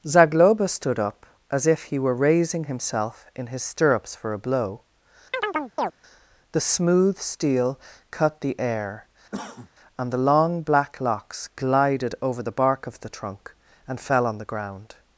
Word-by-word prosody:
"Zagloba 170 +6 +6
stood 135 -9 -2
up 105 -1 -4 0.2
as 140 +2 0
if 160 -1 +3
he 140 - -4
were 130 -2 +1
raising 165 +5 +2
himself 120 -5 -4
in 130 -1 -9
his 130 +1 -8
stirrups - - +1
for 110 -1 -7
a 105 - -6
blow. 120 -3 -3 1.7
The - - +1
smooth 180 +2 +4
steel 130 -3 -1 0.3
cut 155 -1 -1
the 135 -2 -4
air, 110 -4 -5 0.9
and 125 -1 -5
the 125 - -1
long 155 +5 +3
black 145 -3 +1
locks 115 -5 -4
glided 135 -2 +1
over 125 -2 -3
the - - -6
bark 135 0 +1
of 125 -1 -12
the 110 - -13
trunk 100 -3 -12 0.3
and 130 -2 -8
fell 125 -3 +2
on 110 -2 -3
the 105 - -12
ground. 105 -1 -10
130 Hz, 150 wpm, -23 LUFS, 115-155 Hz, 1.7 s, Zagloba